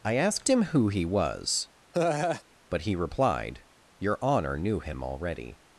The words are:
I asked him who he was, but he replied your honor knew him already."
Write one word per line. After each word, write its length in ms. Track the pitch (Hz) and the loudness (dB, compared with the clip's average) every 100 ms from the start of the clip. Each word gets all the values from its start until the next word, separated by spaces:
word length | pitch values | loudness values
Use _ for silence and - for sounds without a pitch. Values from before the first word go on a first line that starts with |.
I 120 | 110 | 0
asked 340 | 123 185 - - | 0 0 2 4
him 140 | 254 | 4
who 240 | 180 147 107 | 4 4 4
he 180 | 101 | 2
was, 640 | 85 98 78 50 50 - - _ _ 175 170 147 170 147 - _ _ | 2 2 0 -2 -4 -4 -4 _ _ 0 0 2 -2 -4 -8 _ _
but 120 | 87 | -4
he 140 | 107 90 | -2 -2
replied 680 | 85 - 131 67 55 64 - _ _ _ | -2 0 0 0 -6 -10 -18 _ _ _
your 200 | 95 104 | -2 0
honor 360 | 131 135 71 71 | 0 0 0 -2
knew 220 | 98 95 | -2 -2
him 240 | - 65 | -4 -8
already." 560 | 64 67 87 73 60 - _ | -8 -6 -6 -6 -10 -16 _